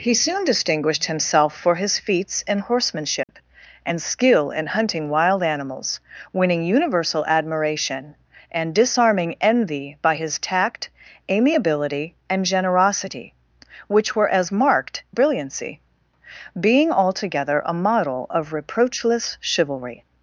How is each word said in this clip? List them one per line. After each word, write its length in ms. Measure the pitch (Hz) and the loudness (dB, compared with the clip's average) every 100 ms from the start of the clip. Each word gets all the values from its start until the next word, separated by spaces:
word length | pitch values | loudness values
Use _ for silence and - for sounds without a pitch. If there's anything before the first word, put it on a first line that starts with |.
He 140 | 233 | 0
soon 300 | 226 - 381 | 0 0 0
distinguished 600 | 359 226 - 156 151 151 | 0 0 0 0 0 -2
himself 500 | - 160 - 156 151 | -4 -4 2 4 2
for 200 | - 175 | 2 0
his 240 | 170 202 - | 0 -2 -2
feats 420 | - 180 190 - - | 0 -2 -2 -6 -2
in 100 | 202 | -4
horsemanship 800 | 196 240 - 156 147 - 131 - _ - - - | 0 -2 0 -4 -6 -6 -6 -10 _ -20 -20 -10
and 160 | - 170 | -6 -4
skill 480 | - - 262 196 143 | -4 0 4 4 2
in 160 | 151 | -4
hunting 460 | 156 214 220 165 147 | -4 -2 -2 -2 -2
wild 320 | 151 175 196 | 2 4 2
animals, 560 | 170 147 135 131 - - _ - - | 0 -2 -6 -8 -8 -10 _ -20 -8
winning 300 | 185 185 170 | 0 2 2
universal 600 | 170 240 339 180 160 160 - | 2 2 2 0 0 -2 0
admiration, 880 | 160 156 156 151 151 - 135 147 - _ - _ | 0 0 -2 -2 -2 -6 -6 -10 -20 _ -20 _
and 220 | 165 165 | -6 0
disarming 600 | 165 247 - 233 202 170 - | 2 2 4 4 4 -2 0
envy 600 | 208 240 196 143 143 143 | 2 2 0 -4 -8 -2
by 140 | 160 | 0
his 260 | 156 160 - | 0 -4 -6
tact, 500 | - 185 214 - - _ - - - | -2 0 0 -4 -16 _ -20 -20 -4
amiability, 880 | 196 262 320 175 147 147 143 160 _ _ | 2 2 2 2 0 -2 -4 -8 _ _
and 160 | 190 | -2
generosity, 920 | 180 185 185 180 196 202 190 131 90 _ _ _ - - - | 0 0 2 4 4 2 -8 -12 -16 _ _ _ -20 -20 2
which 260 | 208 214 | 2 2
were 140 | 220 214 | 0 2
as 240 | 185 175 | 2 0
marked 500 | 196 277 151 - - _ | 2 2 2 -2 -16 _
brilliancy, 680 | - 285 214 135 - - - _ _ _ _ - - - 180 | 0 0 0 -6 -10 -10 -12 _ _ _ _ -20 -20 -14 -2
being 320 | 196 254 320 | 4 4 4
altogether 720 | - 185 190 196 147 143 143 - | 4 2 0 -4 -2 0 0 0
a 80 | |
model 540 | 170 196 233 156 127 - | 0 2 2 0 -4 -4
of 220 | 170 151 | -4 -4
reproachless 880 | 156 147 - 247 - 226 233 - - | -8 -6 0 0 0 0 0 -4 -8
chivalry. 640 | - - 147 139 123 117 _ _ | -4 -2 0 -2 -8 -12 _ _